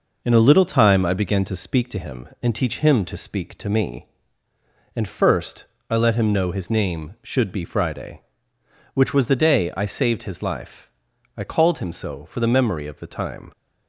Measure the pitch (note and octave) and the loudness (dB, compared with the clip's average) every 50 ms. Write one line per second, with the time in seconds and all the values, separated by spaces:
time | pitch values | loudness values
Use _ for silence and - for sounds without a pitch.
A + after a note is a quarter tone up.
0 | _ _ _ _ _ B2 A#2+ A2+ A2+ B2+ D3+ F#3 F#3 - - C3+ A2+ G2+ G2 F#2+ | _ _ _ _ _ 4 4 6 8 8 6 6 4 2 2 4 6 6 6 4
1 | F#2+ F2 F#2 F#2 G#2 - G#2+ G2 G2 - G2 - - - - B2+ A#2 - - G2 | 4 2 0 0 0 0 0 0 0 -2 -4 -8 -6 -2 -2 -2 -2 -2 -6 -8
2 | F#2 E2 C2 A#1+ B1 - - _ - A#2+ A2 - C3+ A#2 - - - D3+ C#3+ A2+ | -8 -8 -10 -10 -12 -16 -12 _ -2 -2 0 0 -2 -4 -2 0 2 4 4 4
3 | F#2 - - F2+ - - - G2 E2+ - - _ - G#2 G#2 A2+ G2 C2+ A#1+ - | 0 -2 -6 -10 -10 -6 -6 -6 -6 -6 -12 _ -4 -2 0 0 0 -2 -6 -12
4 | - _ _ _ _ _ _ _ _ _ _ _ _ _ _ _ _ _ _ A#2 | -14 _ _ _ _ _ _ _ _ _ _ _ _ _ _ _ _ _ _ -6
5 | A2 - - - G3+ E3 G#2+ F2 D#2+ - - - - _ _ _ _ _ A#2 A2+ | -6 -6 -2 2 2 4 4 2 -2 -6 -14 -16 -20 _ _ _ _ _ 0 2
6 | A#2 A#2 G#2+ A#2 A2 G#2+ G#2 G2 F#2 F2+ E2+ G2 F2 - A2+ A2 G#2 F#2 E2+ D#2+ | 2 2 2 2 0 2 2 0 0 0 -2 -4 -4 -2 -2 0 0 0 -2 -4
7 | D#2 D2+ F#2+ _ _ - - C3 A2+ F#2+ F#2+ G2 E2+ - - G#2+ F2+ D#2+ D2 C2 | -8 -10 -14 _ _ -4 -2 -2 -2 -2 -4 -8 -8 -4 -2 -2 -2 -2 -4 -8
8 | A1+ G1+ E2 - _ _ _ _ _ _ _ _ _ _ _ _ _ _ _ C3+ | -12 -14 -14 -18 _ _ _ _ _ _ _ _ _ _ _ _ _ _ _ 2
9 | C3 - - C#3+ B2 A#2 C#3 B2 D#3 D#3+ D3 A2 F2 E2 - - G2+ G#2 - - | 2 4 4 0 2 2 0 2 2 2 2 2 0 -2 -2 -4 -4 -4 -2 -2
10 | C3 A#2+ A#2 G#2+ - G#2 F2+ - G#2 G2 E2 B1 A1+ - - - _ _ _ _ | 0 0 0 -2 -4 -10 -8 -6 -4 -4 -4 -6 -10 -14 -18 -20 _ _ _ _
11 | _ _ _ _ _ _ _ - G2+ - - - D#3+ E3+ E3+ - A2+ F2 E2 - | _ _ _ _ _ _ _ -10 -10 -4 0 2 2 2 2 -2 -6 -8 -6 -8
12 | - E2 C#2+ C#2 D2 - - B2 A#2 A2+ A#2+ C3+ B2+ A2 F2 D2+ D2 D2 D2+ _ | -8 -8 -8 -10 -14 -10 -4 -2 0 2 2 2 2 2 -2 -4 -6 -8 -10 _
13 | - - - - G2 D2+ A#1 G1+ - - _ _ _ _ _ _ _ | -14 -12 -6 -6 -6 -6 -6 -10 -14 -18 _ _ _ _ _ _ _